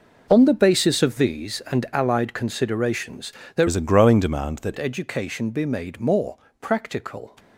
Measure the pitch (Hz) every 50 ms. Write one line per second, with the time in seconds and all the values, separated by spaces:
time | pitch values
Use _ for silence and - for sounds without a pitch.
0 | _ _ _ _ _ _ 190 226 254 285 254 - 202 190 185 - - 170 147 -
1 | 160 135 113 - 139 101 78 76 82 104 - - - - 135 127 117 - - 143
2 | 135 123 120 120 120 117 _ - 120 110 - - 131 107 110 110 120 120 117 -
3 | - - - - - - - - - - _ - 165 170 85 92 80 80 95 101
4 | 110 117 117 107 92 80 76 71 69 76 78 - - 98 - - 147 135 127 -
5 | 175 - - 127 98 - - - 117 110 113 151 156 147 123 92 85 90 82 -
6 | 113 139 190 208 87 - - _ _ _ _ _ - - 226 220 - - - -
7 | _ - - - - - _ _ _ _ _